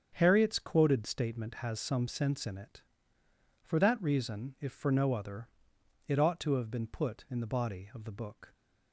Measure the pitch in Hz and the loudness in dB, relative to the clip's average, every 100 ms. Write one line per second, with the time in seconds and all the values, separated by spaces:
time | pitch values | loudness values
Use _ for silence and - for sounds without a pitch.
0 | _ - 175 208 220 - - 160 156 131 | _ 4 6 6 4 0 0 4 6 4
1 | 107 - 117 117 110 - 120 110 - 127 | 0 -4 -4 -4 -8 -6 -6 -6 -2 -2
2 | 123 - 139 139 113 95 101 - _ _ | -2 0 -2 -2 -6 -8 -12 -20 _ _
3 | _ _ _ _ _ _ _ 160 202 247 | _ _ _ _ _ _ _ 2 2 2
4 | 165 139 120 104 131 - 135 - 143 135 | 0 0 0 -6 -8 -8 -10 -4 2 2
5 | 139 117 101 101 117 _ _ _ _ _ | 2 0 -4 -10 -12 _ _ _ _ _
6 | - 143 156 165 151 135 113 120 113 - | -2 2 2 0 -2 0 -2 -6 -6 -4
7 | 139 - - 123 113 123 120 95 98 117 | -4 -4 -8 -6 -2 -2 -2 -6 -12 -12
8 | 110 101 107 - - _ _ _ _ | -12 -10 -10 -12 -20 _ _ _ _